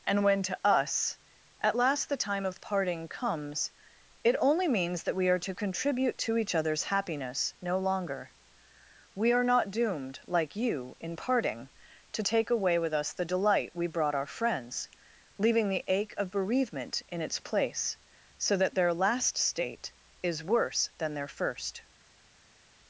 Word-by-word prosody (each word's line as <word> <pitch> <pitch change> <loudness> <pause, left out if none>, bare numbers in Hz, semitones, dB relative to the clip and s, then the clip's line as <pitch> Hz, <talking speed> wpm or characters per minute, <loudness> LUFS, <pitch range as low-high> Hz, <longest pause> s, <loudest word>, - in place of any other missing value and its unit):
And 200 0 +2
when 200 -1 +5
to 185 - -2
us - - +3 0.4
at - - +3
last 260 +4 +3
the 285 - 0
time 200 -5 -1
of 190 0 -4
parting 180 -5 -1
comes, 155 - -3 0.5
it 480 +2 +5
only 330 +5 +4
means 180 - 0
that - - -1
we 185 -1 +1
are 180 0 +4
to 190 +2 -4
contribute 250 +8 0
to 225 0 0
each 220 -5 0
other's 155 -1 +1
happiness 155 -10 -1
no 180 +1 0
longer. 190 -7 -2 0.8
We 230 +4 +3
are 245 0 +4
not 245 -4 +3
doomed, 185 - -2
like 170 -2 0
you, 200 - -2
in 165 0 -7
parting, 165 - -1 0.4
to 215 - -2
take 225 +2 +2
away 190 -7 +3
with 165 -1 -1
us 150 -1 -1
the 180 -1 -4
delight 200 +2 +3
we 170 +1 -2
brought 155 -3 0
our 140 +1 -1
friends, 135 - -2 0.5
leaving 225 0 +3
the 190 - -1
ache 200 +3 +1
of 200 -3 -1
bereavement 210 +6 -1
in - - -5
its - - -2
place, - - -1 0.4
so 200 - +2
that 190 - +2
their 175 -2 +3
last 200 +9 +2
state - - -1 0.3
is 165 -3 -2
worse 230 +7 +2
than 155 -2 -3
their 140 -1 -5
first. 65 - -4
190 Hz, 160 wpm, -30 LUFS, 165-225 Hz, 0.8 s, when